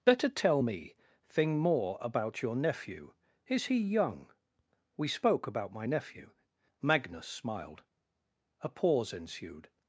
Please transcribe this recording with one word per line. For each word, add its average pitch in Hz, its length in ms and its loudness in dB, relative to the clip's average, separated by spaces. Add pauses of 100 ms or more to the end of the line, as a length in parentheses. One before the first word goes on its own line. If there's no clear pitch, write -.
Better 254 260 6
tell 156 320 4
me 107 360 -2 (280)
thing 156 360 0
more 143 420 2
about 113 400 -2
your 117 140 -2
nephew. 127 580 -4 (340)
Is 254 200 -2
he 254 100 0
young?" 196 540 0 (640)
We 151 120 -2
spoke - 380 2
about 101 260 -4
my 110 140 -6
nephew 117 460 -4 (540)
Magnus 127 420 0
smiled. 80 560 -8 (760)
A 147 80 -6
pause 139 460 2
ensued. 82 540 -12 (200)